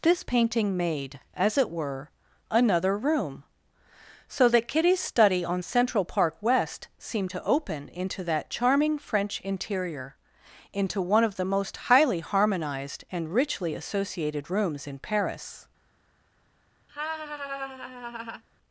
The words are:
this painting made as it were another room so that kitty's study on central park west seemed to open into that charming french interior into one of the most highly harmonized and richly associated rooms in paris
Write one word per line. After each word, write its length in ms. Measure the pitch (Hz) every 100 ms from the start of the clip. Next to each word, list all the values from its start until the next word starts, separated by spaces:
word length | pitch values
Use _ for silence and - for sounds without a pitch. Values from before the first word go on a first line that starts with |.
this 220 | 320 349
painting 560 | - 240 226 233 208 180
made 420 | 175 151 135 131 _ -
as 220 | 202 277
it 120 | -
were 400 | 165 147 135 147 _ _ _ _
another 480 | 226 247 170 185 202
room 460 | 262 311 160 139 - _ _ _ _ - - - _
so 180 | - 247
that 220 | 226 233
kitty's 320 | 311 339 370
study 420 | - - 208 185
on 180 | 170 180
central 440 | - 247 247 220 175
park 320 | - 165 -
west 480 | 220 254 160 - - _
seemed 340 | - 220 185
to 140 | 185
open 460 | - 285 - 151 143
into 340 | 175 185 -
that 280 | 170 156 -
charming 480 | - 247 277 302 302
french 420 | - 208 202 -
interior 760 | 196 190 - 190 180 147 131 _ _ _ - - -
into 300 | 196 196 202
one 220 | 180 214
of 140 | 226 190
the 80 |
most 320 | 185 196 196 -
highly 420 | - 262 302 175
harmonized 840 | 160 196 214 185 151 135 139 - -
and 220 | 175 156
richly 400 | 196 285 - 170
associated 760 | 131 - 202 196 - 151 147 143
rooms 340 | 190 196 143
in 140 | - 139
paris 680 | - 208 170 90 - - - _ _ _ _ _ _ _ _ _ _ _ _ 294 311 320 302 294 277 277 269 262 254 254 240 233 226 220 _ _ _